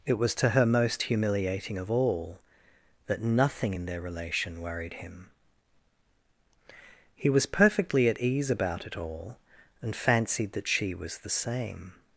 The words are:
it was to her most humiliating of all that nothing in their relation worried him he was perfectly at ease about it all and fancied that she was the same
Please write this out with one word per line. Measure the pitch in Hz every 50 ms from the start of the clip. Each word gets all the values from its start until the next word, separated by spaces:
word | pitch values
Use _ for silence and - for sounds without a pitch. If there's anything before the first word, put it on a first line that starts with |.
| _
it | - 127
was | 104 117 117 -
to | - - 117
her | 107 135 123
most | 113 117 120 120 117 - -
humiliating | - - 120 107 107 104 101 101 95 92 95 95 - - 104
of | 92 92 98
all | 113 123 131 123 95 85 82 85 87 - _ _ _ _ _ _ _ _ _ _ _ _ _
that | - 101 92
nothing | 107 117 113 120 135 143 - - - 104
in | 92 90 90
their | 87 87 87
relation | 85 90 87 85 85 82 - - - - 85 85
worried | 85 85 85 85 85 82 -
him | - - 87 87 87 92 - _ _ _ _ _ _ _ _ _ _ _ _ _ _ _ _ _ _ _ _ _ _ _ _ _ _ _ - - - - - - _ _ _ _
he | _ - 147
was | 135 139 -
perfectly | - - - 202 214 - - 180 - - 135 123
at | 117 107 -
ease | 120 123 131 143 139 131
about | 120 - 98 90 85 - -
it | - -
all | - 82 80 80 80 87 107 117 _ _ _ - - - _ _ _
and | - 113 107
fancied | - - - 120 113 113 - - - 110 98
that | - 104 -
she | - - - 107 95 87
was | 87 87 82 - -
the | - -
same | - - - 117 120 127 120 104 90 87 90 95 - - _ _ _